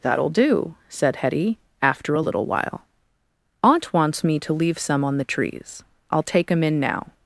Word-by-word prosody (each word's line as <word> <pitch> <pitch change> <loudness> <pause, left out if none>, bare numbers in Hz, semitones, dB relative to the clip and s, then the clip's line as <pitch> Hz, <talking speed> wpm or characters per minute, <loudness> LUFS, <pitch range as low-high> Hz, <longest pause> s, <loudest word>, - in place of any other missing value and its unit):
"That'll - - 0
do," 230 - +2
said 135 -3 0
Hetty, 180 - -1 0.2
after 135 +2 +1
a 155 - +2
little 160 - -1
while. - - -3 0.8
"Aunt 335 - +5
wants 155 -3 +2
me 155 -3 +2
to 155 - -2
leave 165 +1 0
some 145 -4 0
on 140 0 -1
the 135 - -2
trees. - - -5 0.3
I'll 155 - +2
take 175 +2 +1
'em 165 -2 +2
in 155 -1 +1
now." 135 - -2
155 Hz, 180 wpm, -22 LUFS, 145-170 Hz, 0.8 s, Aunt